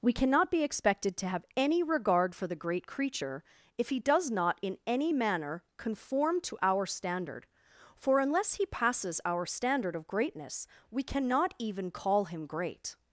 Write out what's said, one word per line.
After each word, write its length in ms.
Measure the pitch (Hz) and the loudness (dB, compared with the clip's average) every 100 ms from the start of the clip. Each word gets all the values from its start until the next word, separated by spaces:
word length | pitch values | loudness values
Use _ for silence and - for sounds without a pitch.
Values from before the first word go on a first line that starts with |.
We 120 | 240 | 2
cannot 360 | 233 262 285 359 | 4 4 4 4
be 140 | 330 | 2
expected 520 | 294 - 226 220 196 180 | 0 2 2 2 -2 -2
to 100 | 185 | -2
have 180 | 180 - - | -4 -2 0
any 260 | 277 339 | 2 2
regard 520 | 320 311 208 180 180 | 2 0 4 4 2
for 120 | - 180 | -2 -6
the 80 | |
great 320 | 165 170 180 - | -4 -2 -4 -4
creature 560 | - 277 - 135 135 _ _ _ - | -4 -4 -2 -6 -8 _ _ _ -6
if 120 | 240 | -2
he 100 | 262 | 0
does 340 | 269 311 320 | 2 2 2
not 300 | 208 175 - | 0 0 0
in 160 | 196 180 - | -4 -4 -2
any 280 | 247 320 | 0 0
manner 520 | 294 220 180 147 170 _ - | 0 0 0 -4 -8 _ -8
conform 640 | 226 214 - 269 302 349 | -6 -6 -4 0 2 0
to 160 | - - | -4 0
our 240 | 190 190 190 | 2 2 0
standard. 600 | - 180 180 160 120 - _ _ - - _ | -4 -2 -4 -4 -10 -16 _ _ -20 -20 _
For 240 | - 269 | 2 4
unless 360 | 269 320 427 - | 4 2 0 0
he 100 | 392 | -2
passes 560 | - 233 254 185 165 | 0 0 0 -4 -4
our 220 | 175 175 175 | -2 -2 -4
standard 480 | - 247 277 190 | -2 0 0 -2
of 140 | 165 156 | -4 -4
greatness 580 | 196 269 156 143 - - - _ | -2 -2 -4 -8 -8 -10 -16 _
we 140 | 240 | -6
cannot 500 | 269 277 254 254 359 - | -2 -2 2 2 0 -2
even 320 | 226 190 185 | -6 -4 -6
call 340 | - 196 208 180 | -4 2 2 2
him 200 | 165 151 | -6 -6
great. 500 | 156 175 90 - - _ | -4 -4 -6 -14 -14 _